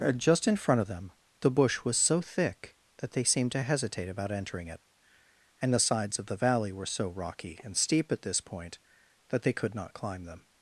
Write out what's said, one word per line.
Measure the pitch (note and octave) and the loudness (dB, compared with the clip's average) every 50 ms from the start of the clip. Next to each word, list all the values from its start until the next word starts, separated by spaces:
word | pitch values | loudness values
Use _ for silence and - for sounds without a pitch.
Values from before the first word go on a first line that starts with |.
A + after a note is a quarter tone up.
| - C#3+ B2 | 2 2 2
Just | B2 - D#3 E3 - - | 4 6 6 4 6 4
in | A#3 G#3 | 2 2
front | G3 - - C3 A#2 | 4 4 4 4 4
of | G2+ | 4
them | G2 G2 F2 F#2+ F2+ - _ _ _ _ _ | 0 -4 -8 -10 -12 -16 _ _ _ _ _
the | - C3+ | 2 4
bush | B2+ D3 C3+ A#2+ - - - | 6 6 4 4 2 -2 -2
was | A#2+ A#2 | -2 0
so | - - - D#3 F3 | 2 4 4 4 2
thick | F3 - - - F3 B2 F2+ _ - - _ _ _ _ _ | 0 -2 -2 0 0 0 -2 _ -18 -20 _ _ _ _ _
that | - - B2+ | -10 -10 -4
they | - C3 A#2+ | -2 -2 0
seemed | - - C#3 B2 B2 - | 2 2 2 0 0 0
to | C3+ B2+ | -2 0
hesitate | B2 D3+ C3+ C3 G2+ - - F2+ F#2 | 0 0 0 0 -4 -4 -6 -6 -6
about | F#2+ G2 G2 G2+ | -6 -6 -4 -4
entering | G#2 G2+ F#2+ - - F2+ E2+ | -4 -4 -4 -6 -8 -8 -8
it, | E2 E2 - _ _ _ _ _ _ _ _ _ _ _ _ _ _ _ _ | -10 -12 -14 _ _ _ _ _ _ _ _ _ _ _ _ _ _ _ _
and | - C3 B2 | 0 2 2
the | A2+ | 4
sides | - - A#2+ A2 G#2 G#2 - - | 4 2 2 0 0 -2 -4 -8
of | G2+ | -4
the | - G#2 | -6 -2
valley | F#2 B2 B2+ B2+ A#2 G#2+ G2 F#2+ | 2 4 4 4 4 0 -2 -4
were | F#2+ F#2+ | -6 -8
so | - - - G#2+ | -6 -4 -4 -4
rocky | F2+ F2 F#2+ F2 E2+ - - - F2 D#2+ - - | -4 -4 -4 -6 -6 -6 -8 -12 -12 -12 -12 -14
and | - F#2+ | -6 -2
steep | - - - D#3+ D#3+ D#3 - | -2 0 2 2 0 2 0
at | A#2+ - - | -4 -4 -4
this | G2+ F2+ - | -4 -4 -4
point | - - G#2+ F2 E2+ E2+ - - _ _ _ _ _ _ _ _ _ _ | -6 -6 -10 -10 -10 -10 -14 -18 _ _ _ _ _ _ _ _ _ _
that | - A#2+ - | -4 0 0
they | C3 B2 | 0 0
could | - - G#2+ G#2 | 0 -4 -4 -4
not | A2 F2+ - _ | -6 -10 -10 _
climb | - - G#2 F#2+ F#2 F2 | -8 -8 -8 -8 -8 -10
them. | E2+ D#2+ D2 _ _ _ _ | -14 -14 -16 _ _ _ _